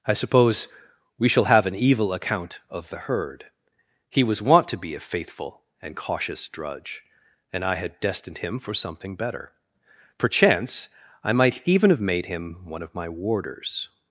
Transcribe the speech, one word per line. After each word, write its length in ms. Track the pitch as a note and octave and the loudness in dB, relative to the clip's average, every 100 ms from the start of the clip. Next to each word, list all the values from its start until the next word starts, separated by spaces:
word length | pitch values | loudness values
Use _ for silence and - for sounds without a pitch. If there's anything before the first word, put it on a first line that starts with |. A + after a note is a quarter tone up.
I 80 | - | 0
suppose 540 | - A#2 B2+ A#2+ A2 - - _ _ _ _ | -2 4 6 6 2 -6 -16 _ _ _ _
we 80 | B2 | 2
shall 160 | - | 2
have 220 | G2 A2+ F#2+ | 6 6 6
an 80 | |
evil 380 | G2 B2+ A#2+ G#2 | 0 2 2 0
account 460 | F#2 - G2+ F2 - _ | -2 -4 -6 -6 -14 _
of 200 | F2 E2+ | -12 -10
the 80 | D#2+ | -12
herd; 480 | - A#2 D2+ C2+ - _ _ _ _ _ _ | -6 -4 -4 -10 -20 _ _ _ _ _ _
he 140 | C#3 | 0
was 180 | A#2 G#2 | 2 0
wont 260 | A2 E3+ - | 6 6 4
to 80 | F#2+ | -8
be 180 | F2 | -8
a 40 | C#2+ | -10
faithful 640 | - F2+ D#2+ - C#2+ _ _ _ | -6 -6 -6 -10 -12 _ _ _
and 140 | D#2 | -14
cautious 520 | D#2 - E2+ - D2+ - | -10 -6 -6 -6 -8 -10
drudge, 560 | - D2+ C#2 - - _ _ _ _ _ | -10 -10 -10 -14 -16 _ _ _ _ _
and 100 | F#2 | -4
I 120 | F#2 | -4
had 240 | F2+ F2 _ | -4 -6 _
destined 400 | G2+ F#2 - E2 | -4 -4 -10 -8
him 180 | F2 A#2+ | -6 -6
for 160 | - | -4
something 420 | G#2+ F2 E2 F#2+ | -4 -4 -8 -12
better; 360 | F#2 A#2 C#2 - _ _ _ _ _ _ _ | -8 -8 -8 -14 _ _ _ _ _ _ _
perchance 720 | A#2+ - G3 F2+ B2 - - _ - _ | 0 6 6 6 0 -6 -6 _ -20 _
I 100 | G#2 | 0
might 280 | A#2+ B2+ - - | 4 4 2 2
even 240 | F#3 G3+ | 4 6
have 100 | C#3+ | 4
made 240 | G2 F2+ | 2 -2
him 400 | F2+ E2+ E2+ E2+ | -2 -6 -8 -12
one 160 | F2 D#2+ | -12 -10
of 140 | E2 | -8
my 120 | F2 E2+ | -8 -8
warders." 840 | E2 G2+ G#2+ D2+ - - - - _ _ | -6 -2 -2 -4 -10 -8 -8 -10 _ _